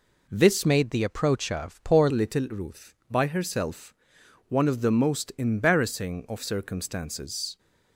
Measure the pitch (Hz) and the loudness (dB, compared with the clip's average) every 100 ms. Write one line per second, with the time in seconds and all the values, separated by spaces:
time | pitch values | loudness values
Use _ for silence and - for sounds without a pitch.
0 | _ _ _ 101 180 - 156 143 127 117 | _ _ _ 4 4 6 2 2 2 0
1 | 107 - 151 135 - 85 78 - - 160 | -2 0 0 0 -2 -6 -6 -12 4 6
2 | 147 120 107 143 127 107 82 - - _ | 6 2 0 0 -4 -6 -10 -12 -20 _
3 | _ 123 143 175 175 117 85 - - _ | _ -2 0 -2 -4 -4 -4 -6 -18 _
4 | _ _ - _ _ 127 147 127 117 113 | _ _ -20 _ _ 0 0 2 2 4
5 | 143 147 - - 120 107 147 180 117 - | 2 -2 -8 -4 -2 2 2 2 0 -4
6 | 92 87 - 107 - 101 - 92 - 95 | -6 -6 -8 -10 -6 -6 -4 -8 -6 -8
7 | 78 - 71 - - - _ _ _ | -8 -10 -10 -10 -10 -14 _ _ _